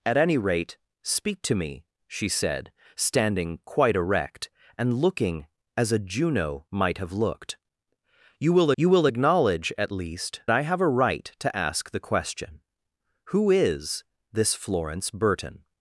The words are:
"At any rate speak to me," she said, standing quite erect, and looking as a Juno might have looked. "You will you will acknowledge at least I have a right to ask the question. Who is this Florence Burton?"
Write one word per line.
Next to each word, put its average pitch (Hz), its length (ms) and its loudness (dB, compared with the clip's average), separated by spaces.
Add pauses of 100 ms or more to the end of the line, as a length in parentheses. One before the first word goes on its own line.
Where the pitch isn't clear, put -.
"At 117 140 2
any 160 200 4
rate 92 400 0 (260)
speak - 400 -4
to - 120 0
me," 73 300 -6 (220)
she - 200 -6
said, 73 440 -2 (240)
standing 92 680 0
quite 123 300 2
erect, 87 540 -2 (260)
and 123 200 0
looking 110 500 0 (320)
as 117 140 0
a 110 80 2
Juno 98 720 -2
might 95 260 0
have 92 160 -8
looked. 104 440 -4 (840)
"You 147 120 2
will 175 240 6
you 156 120 2
will 180 200 6
acknowledge 123 720 2
at 101 160 -4
least 87 580 -8
I 120 120 2
have 175 200 -2
a 147 140 2
right 110 420 0
to - 180 -4
ask 80 360 -4
the - 140 -6
question. 78 540 -4 (680)
Who 202 240 2
is 92 540 0 (280)
this 110 220 0
Florence 85 560 -4
Burton?" 92 540 -2 (160)